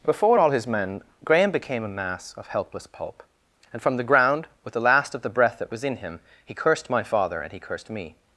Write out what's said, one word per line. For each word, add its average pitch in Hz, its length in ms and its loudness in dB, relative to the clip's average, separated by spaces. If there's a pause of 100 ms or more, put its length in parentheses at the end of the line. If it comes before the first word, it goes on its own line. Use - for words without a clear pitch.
Before 208 360 4
all 160 140 6
his 117 140 0
men 98 360 -2 (220)
Graham 180 280 4
became 127 320 -4
a 104 40 -6
mass 95 500 -8
of 104 100 -16
helpless 95 380 -6
pulp, - 360 -14 (520)
and 117 80 -10
from 131 160 0
the 123 60 -4
ground, 139 440 4 (160)
with 113 100 -14
the 117 80 -2
last 131 360 4
of 123 60 -8
the 120 80 -4
breath 113 280 2
that - 140 -8
was 113 120 -8
in 135 120 -2
him, 87 240 -12 (260)
he 113 80 -16
cursed - 360 -2
my 120 120 0
father, 87 400 -2
and 76 100 -12
he 98 60 -14
cursed - 320 -12
me. 95 280 -10 (200)